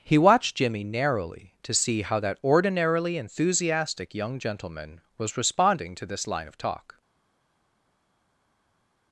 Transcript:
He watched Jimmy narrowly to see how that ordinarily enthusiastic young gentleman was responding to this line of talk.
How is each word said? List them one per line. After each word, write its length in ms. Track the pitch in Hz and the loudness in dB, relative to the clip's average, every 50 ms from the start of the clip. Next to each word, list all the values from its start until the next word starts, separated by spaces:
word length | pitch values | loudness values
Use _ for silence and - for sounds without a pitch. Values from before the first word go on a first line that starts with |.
| _ | _
He 140 | - 156 | 4 4
watched 400 | 151 160 196 220 247 - - - | 8 8 8 8 8 4 -2 0
Jimmy 260 | - 135 120 110 104 101 | 0 0 0 0 -4 -6
narrowly 680 | 104 107 120 139 147 131 104 87 85 90 87 87 92 _ _ | -4 -2 0 0 0 0 0 -2 -6 -10 -14 -20 -20 _ _
to 140 | - - 113 | -8 -2 -2
see 260 | - - 123 117 107 | 0 0 2 0 -2
how 180 | 101 - 113 107 | 0 0 -2 0
that 180 | 104 98 95 _ - | 0 -2 -4 _ 2
ordinarily 720 | 135 143 170 180 202 190 175 165 160 165 165 170 175 175 | 4 4 4 4 2 0 0 0 0 0 0 -2 -4 -4
enthusiastic 1000 | 160 113 104 - - 156 180 180 170 180 165 156 160 156 - - - 92 _ - | -6 -8 -8 -2 0 0 2 2 0 0 0 0 -2 -2 -4 -6 -8 -10 _ -6
young 240 | 104 104 113 135 127 | -6 -6 -4 -6 -6
gentleman 640 | - 117 104 101 - 87 80 78 76 76 80 85 _ _ _ - | -6 -6 -6 -6 -8 -10 -10 -10 -12 -14 -16 -20 _ _ _ -6
was 180 | 110 107 - | -6 -4 -4
responding 560 | 127 120 - - - 180 196 196 151 85 87 90 | -2 -2 -2 2 4 2 2 2 0 -4 -10 -10
to 120 | - 104 | -12 -10
this 180 | 92 98 - - | -10 -8 -8 -6
line 220 | 110 92 82 80 | -4 -4 -6 -6
of 100 | 78 - | -10 -14
talk. 380 | - - 110 85 - _ - - _ _ _ _ _ _ _ _ _ _ _ _ _ _ _ _ _ _ _ _ _ _ _ _ _ _ _ _ _ _ _ _ _ _ _ _ _ _ _ _ _ _ _ | -6 -6 -4 -4 -6 _ -20 -20 _ _ _ _ _ _ _ _ _ _ _ _ _ _ _ _ _ _ _ _ _ _ _ _ _ _ _ _ _ _ _ _ _ _ _ _ _ _ _ _ _ _ _